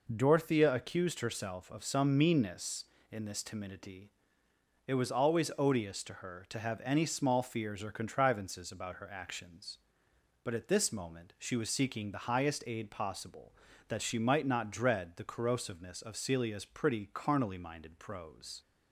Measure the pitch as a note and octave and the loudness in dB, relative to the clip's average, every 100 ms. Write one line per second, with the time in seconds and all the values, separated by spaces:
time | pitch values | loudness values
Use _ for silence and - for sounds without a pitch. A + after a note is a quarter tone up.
0 | - A2+ C3+ E3 D#3+ D#3 D3+ B2 - F3 | -6 2 6 6 6 6 6 4 -2 0
1 | F3 - A#2 - G#2 F2+ - A2 - C#3 | 0 0 -4 -4 -6 -8 -10 -10 -2 4
2 | C#3+ C#3 D#3+ E3 G2 E2+ - - - _ | 6 6 8 6 4 -2 -8 -8 -10 _
3 | _ A2 G#2+ G#2 - G#2+ G2 F#2+ G2+ F#2+ | _ -8 -6 -8 -8 -8 -8 -10 -14 -16
4 | G2+ _ _ _ _ _ _ _ - C3 | -20 _ _ _ _ _ _ _ -2 0
5 | B2 B2 D3 E3 D#3 - C#3 B2+ G2+ - | 2 4 4 4 0 2 4 4 0 -8
6 | - G2+ F#2+ F2+ F#2 A2+ A2+ A2+ A#2+ C#3+ | -12 -12 -12 -14 -10 -6 -4 -4 0 2
7 | D#3+ - C3+ B2+ - A#2+ G#2+ G2+ G#2+ - | 2 2 2 2 0 -4 -4 -6 -8 -6
8 | A2+ - C3+ A2 F#2 - F2 F2+ F#2 F2 | -4 4 4 4 -4 -10 -12 -10 -10 -10
9 | F#2 F#2+ F2 - F2+ E2+ - - _ _ | -12 -12 -10 -12 -14 -18 -18 -18 _ _
10 | _ _ _ _ B2 A2+ - G3+ - A2 | _ _ _ _ -4 -4 2 2 2 -2
11 | E2+ E2 F2+ _ - A#2+ A2 - C3 A2+ | -8 -14 -18 _ -2 -2 0 0 0 0
12 | G#2 G2 - B2 D3 C#3+ - A2+ G#2 - | -6 -6 0 2 2 -2 -6 -8 -8 -4
13 | G2+ F#2 F#2 D#2 A#1 - - - _ A2 | -4 -4 -12 -14 -20 -20 -20 -20 _ -4
14 | - A#2 A#2 D3+ C3+ A#2+ G#2+ G2+ B2 G#2 | -2 0 4 4 4 0 -2 0 2 2
15 | F2 - A2 - A#2+ B2 - E2+ F2+ - | -2 -10 -10 -2 0 0 -4 -10 -12 -12
16 | A2+ - - C3 A#2 G2+ - - D#3 A2+ | -12 -8 0 0 0 -4 -10 0 0 0
17 | G2+ - - C#3+ A2 F#2 E2+ E2 D#2+ D#2+ | -6 -4 0 2 2 -4 -10 -12 -16 -16
18 | - F#2+ D#2+ A#1+ - - _ _ _ | -12 -10 -12 -16 -16 -16 _ _ _